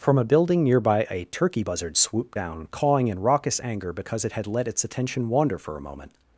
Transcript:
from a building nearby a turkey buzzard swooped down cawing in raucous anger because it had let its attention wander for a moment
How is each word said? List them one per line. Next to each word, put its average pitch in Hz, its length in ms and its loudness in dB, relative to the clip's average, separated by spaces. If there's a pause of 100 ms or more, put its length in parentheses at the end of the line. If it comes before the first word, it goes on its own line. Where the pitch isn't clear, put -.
from 139 160 4
a 123 80 2
building 170 380 4
nearby 113 480 4
a 90 140 -6
turkey - 360 -2
buzzard 90 380 -4
swooped - 400 0
down 82 320 -6
cawing 139 420 2
in 95 120 -4
raucous 127 420 2
anger 101 300 -6
because 107 320 -6
it 110 80 -4
had 104 160 -6
let 117 180 -2
its 113 160 -4
attention 120 460 -4
wander 127 280 2
for 78 200 -8
a 73 60 -10
moment 71 280 -12 (280)